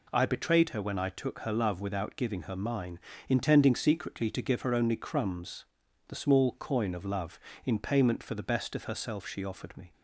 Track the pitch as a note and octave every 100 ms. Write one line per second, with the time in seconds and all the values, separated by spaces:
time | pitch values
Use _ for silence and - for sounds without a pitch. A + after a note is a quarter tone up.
0 | _ A#2+ C3 B2 - E3+ E3 A2 G2+ G2
1 | F#2 - - - A#2 G#2+ A2+ F#2 G2 G2
2 | G2+ - A#2+ F#2+ E2+ F#2 G#2+ A2+ F2+ F2
3 | - - - C3 - D3+ C#3 A#2+ - E3
4 | - - A2+ B2+ A2+ A#2+ C3 A#2+ A#2 A2+
5 | - D#3 G#2+ F2+ E2+ - - _ _ _
6 | - - C#3 C3+ B2+ - - C3+ G2 F2
7 | G2 G2 E2+ - - - - A2 - C#3+
8 | B2 A2+ - G#2 G2 A#2 - - - G#2+
9 | - G#2 - - F#2+ - - - F2+ _